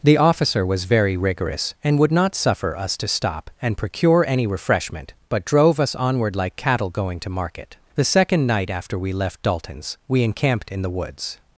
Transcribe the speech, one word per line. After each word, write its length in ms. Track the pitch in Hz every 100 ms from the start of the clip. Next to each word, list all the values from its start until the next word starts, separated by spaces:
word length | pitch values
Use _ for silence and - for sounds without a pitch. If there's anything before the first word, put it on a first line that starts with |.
The 140 | 143 147
officer 480 | 156 165 156 110
was 200 | 92 95
very 300 | 92 117 101
rigorous, 600 | 92 95 92 90 - - -
and 160 | 147 147
would 120 | 151
not 220 | 165 190
suffer 420 | - - 98 90
us 220 | 78 98 -
to 100 | 107
stop 440 | - 98 78 - -
and 160 | 120 104
procure 480 | 104 - 165 170 160
any 200 | 131 110
refreshment, 680 | 95 - 107 - 82 69 - _
but 160 | 107
drove 340 | - 147 156 151
us 140 | 135
onward 420 | - 127 131 110
like 200 | 95 92
cattle 340 | - 143 123 98
going 300 | 98 95 87
to 100 | -
market. 480 | 92 87 - - - _
The 80 | -
second 420 | 135 190 185 175 127
night 220 | 107 92
after 280 | 92 - 95
we 160 | 95
left 300 | 95 95 -
Dalton's, 540 | 107 85 - 71 - - -
we 160 | 131
encamped 480 | 117 - 139 120 -
in 100 | 98
the 80 | 95
woods. 480 | 90 78 69 - - _ _